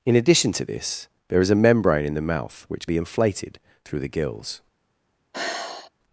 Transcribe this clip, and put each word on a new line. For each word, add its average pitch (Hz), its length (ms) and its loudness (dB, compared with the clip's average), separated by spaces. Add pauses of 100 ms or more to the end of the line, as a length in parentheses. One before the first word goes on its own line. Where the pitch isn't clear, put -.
In 120 120 2
addition 123 380 4
to - 120 -4
this, - 420 -10 (220)
there 90 120 4
is 92 100 2
a 107 40 6
membrane 104 500 4
in 73 100 -4
the 76 60 -2
mouth 78 460 -6
which - 200 -8
be 82 120 -2
inflated 98 600 -2 (280)
through 71 160 -6
the 67 80 -6
gills. 64 520 -6 (1500)